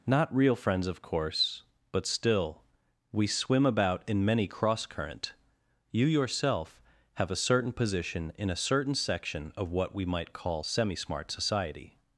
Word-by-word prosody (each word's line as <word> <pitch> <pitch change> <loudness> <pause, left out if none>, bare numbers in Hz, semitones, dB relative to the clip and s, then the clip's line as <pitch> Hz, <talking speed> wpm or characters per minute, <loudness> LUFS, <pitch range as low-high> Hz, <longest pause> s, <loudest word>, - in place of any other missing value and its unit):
"Not 135 +5 +3
real 135 -1 +6
friends, 95 -4 0
of 90 -4 -5
course. 80 0 +1 0.3
But - - -1
still, 115 -4 +1 0.5
we 105 0 +2
swim 130 +6 +3
about 100 -8 +3
in 100 -2 +2
many 110 -1 +3
cross 110 +4 0
current. - - -7 0.6
You 115 +4 +3
yourself 135 - +1 0.3
have - - -2
a - - -1
certain 125 0 +3
position 90 -8 -2
in 100 -2 -3
a 90 - -2
certain 140 +9 +1
section 75 - -2
of 100 -3 -4
what 90 +2 -2
we 100 -2 -3
might 90 -2 -3
call 80 -4 -4
semi 100 +4 0
smart - - -6
society." - - -2
105 Hz, 160 wpm, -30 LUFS, 90-125 Hz, 0.6 s, real